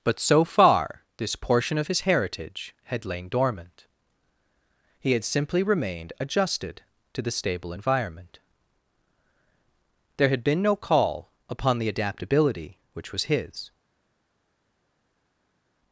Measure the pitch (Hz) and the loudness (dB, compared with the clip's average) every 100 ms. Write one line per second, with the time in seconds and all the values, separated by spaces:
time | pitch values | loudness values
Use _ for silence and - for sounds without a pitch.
0 | - - - 151 165 - 185 98 73 - | -2 0 4 4 4 6 6 6 0 -10
1 | _ - 107 - - 120 - 151 151 - | _ -8 -6 -6 2 2 2 -2 -2 -2
2 | 190 160 95 - 78 - - _ - 123 | 2 0 0 -6 -10 -12 -16 _ -8 -6
3 | 107 90 90 123 131 98 90 _ _ _ | -4 -6 -2 0 0 -2 -12 _ _ _
4 | _ _ _ _ _ _ _ _ _ _ | _ _ _ _ _ _ _ _ _ _
5 | 135 120 - 143 143 175 196 196 104 85 | 0 0 0 -2 0 0 2 0 0 -6
6 | 82 - 139 196 190 - 87 - _ _ | -10 -8 -2 0 0 -2 -6 -12 _ _
7 | _ - 117 - 101 90 87 90 127 135 | _ -6 -4 -2 -2 -4 -6 -4 0 0
8 | 104 82 87 - _ _ _ _ _ _ | -2 -10 -18 -20 _ _ _ _ _ _
9 | _ _ _ _ _ _ _ _ _ _ | _ _ _ _ _ _ _ _ _ _
10 | _ - 139 131 117 156 208 202 - 151 | _ 0 2 2 0 2 0 0 2 2
11 | 98 76 - _ - 123 135 120 113 104 | 2 -2 -12 _ -12 -4 0 0 -2 -2
12 | 101 - 107 143 147 92 78 - _ - | -4 -4 0 2 2 -2 -10 -16 _ -16
13 | - 98 - 143 80 - - _ _ _ | -8 -8 -2 -2 -4 -14 -18 _ _ _
14 | _ _ _ _ _ _ _ _ _ _ | _ _ _ _ _ _ _ _ _ _
15 | _ _ _ _ _ _ _ _ _ | _ _ _ _ _ _ _ _ _